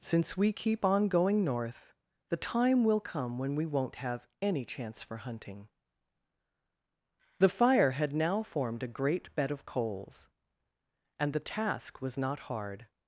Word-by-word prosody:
Since 165 0 +1
we 205 +3 +4
keep 220 +1 -1
on 200 +2 +5
going 195 +2 +4
north 120 -4 -4 0.4
the 170 - 0
time 245 +6 +3
will 215 -1 +5
come 125 -12 -5
when 135 +2 -2
we 155 +2 0
won't 140 -5 -2
have 120 -1 -5
any 185 -11 0
chance 110 -1 -8
for 115 - -9
hunting." 110 -4 -11 1.7
The 190 +1 +8
fire 240 - +6
had 145 +2 -1
now 170 +8 +1
formed 130 - -4
a - - -1
great 140 +8 -2
bed 145 -2 0
of 145 -1 -5
coals 110 -6 -5 0.9
and 145 -1 0
the 155 - 0
task 215 -8 -4
was 130 -1 -5
not 135 +2 -2
hard. 105 0 -7
145 Hz, 155 wpm, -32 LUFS, 120-195 Hz, 1.7 s, The